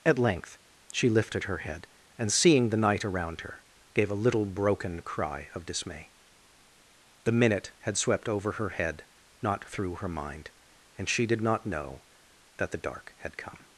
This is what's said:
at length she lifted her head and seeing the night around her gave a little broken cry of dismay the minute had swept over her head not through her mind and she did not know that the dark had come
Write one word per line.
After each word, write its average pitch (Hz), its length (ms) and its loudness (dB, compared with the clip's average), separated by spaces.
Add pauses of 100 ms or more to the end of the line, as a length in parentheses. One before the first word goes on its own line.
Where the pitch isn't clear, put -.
at 151 140 6
length 104 380 0 (360)
she - 160 2
lifted 110 360 2
her 90 140 -4
head 82 280 -10 (300)
and 110 140 -2
seeing 131 380 6
the 107 80 2
night 107 280 4
around 87 360 -4
her - 220 -14 (300)
gave 104 180 2
a 104 40 -2
little 110 300 4
broken 98 560 0
cry 73 540 -6
of 87 100 -10
dismay 80 460 -10 (1120)
the 117 80 4
minute 117 480 4
had 104 160 -4
swept - 320 0
over 104 240 -2
her 107 160 -4
head 82 340 -4 (400)
not 101 220 -2
through 90 320 -6
her 92 120 -6
mind 76 420 -8 (460)
and 95 120 -6
she 117 180 0
did 110 140 0
not 113 260 0
know 73 360 -6 (540)
that 95 140 -4
the - 60 -6
dark - 420 -10
had - 180 -12
come - 280 -14 (140)